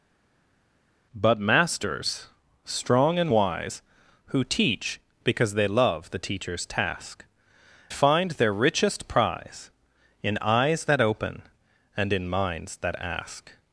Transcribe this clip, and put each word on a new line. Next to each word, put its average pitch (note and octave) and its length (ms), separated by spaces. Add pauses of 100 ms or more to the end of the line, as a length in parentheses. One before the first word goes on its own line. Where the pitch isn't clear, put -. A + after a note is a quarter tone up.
(1120)
But A2 260
masters, G#2 880 (360)
strong C#3+ 540
and E3 160
wise, F2 500 (500)
Who C3 120
teach - 560 (240)
because A2 300
they G#2 140
love G2 420
the - 100
teacher's F#2 460
task, - 580 (680)
Find D#3+ 400
their A2+ 220
richest D#3 540
prize - 600 (520)
In G#2 180
eyes B2+ 440
that D3 160
open G#2 420 (540)
and G2+ 160
in F2+ 160
minds F2+ 480
that F2 240
ask. - 520 (200)